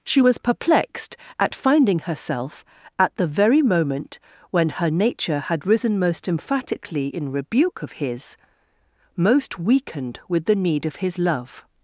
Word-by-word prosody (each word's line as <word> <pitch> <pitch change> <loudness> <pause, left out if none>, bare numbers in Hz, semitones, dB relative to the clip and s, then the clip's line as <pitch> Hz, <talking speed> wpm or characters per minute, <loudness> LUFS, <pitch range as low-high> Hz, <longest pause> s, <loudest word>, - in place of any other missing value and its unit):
She 275 - +4
was 250 -2 +6
perplexed 275 +7 +1 0.2
at - - +1
finding 265 - +4
herself, 145 -5 -5 0.3
at 185 - +3
the 180 - 0
very 210 - +4
moment 160 - 0 0.3
when 170 -3 +2
her 165 +1 -1
nature 170 -4 0
had 160 +2 -4
risen 215 -1 +3
most 175 -1 0
emphatically 170 - -3
in 145 -1 -5
rebuke 225 - 0
of - - -9
his, 125 0 -4 0.8
most 230 +7 +2
weakened 170 - -1
with 170 -2 0
the 215 -1 +3
need 165 -6 0
of 155 - -4
his 185 -1 -2
love. 165 -9 -3
175 Hz, 145 wpm, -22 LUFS, 150-230 Hz, 0.8 s, was